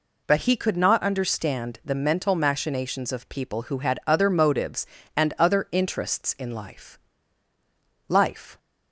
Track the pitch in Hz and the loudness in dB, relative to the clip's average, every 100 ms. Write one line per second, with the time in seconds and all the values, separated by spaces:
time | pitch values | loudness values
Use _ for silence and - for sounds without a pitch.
0 | _ _ - 151 - 254 214 175 185 220 | _ _ 0 2 4 2 0 2 4 4
1 | 196 190 190 - 156 131 120 117 139 139 | 2 -2 -2 -2 -2 -2 -4 -8 -4 0
2 | 143 175 - 180 147 143 156 135 127 - | 2 0 0 2 2 0 -2 -4 -4 -6
3 | 123 127 - - 131 110 117 135 135 127 | -6 -6 -8 -8 -4 -6 -4 -2 -2 -2
4 | - 160 196 175 156 127 82 - - - | 0 2 4 4 4 2 -2 -6 -12 -18
5 | - - 156 - 170 196 - 180 185 - | -8 -2 -2 2 2 2 0 -2 -2 -4
6 | 98 - - - 123 113 101 - - - | -4 -6 -6 -6 -6 -8 -10 -16 -20 -20
7 | _ _ _ _ _ _ _ _ _ _ | _ _ _ _ _ _ _ _ _ _
8 | _ 185 160 - - - _ _ _ | _ 2 2 -2 -20 -20 _ _ _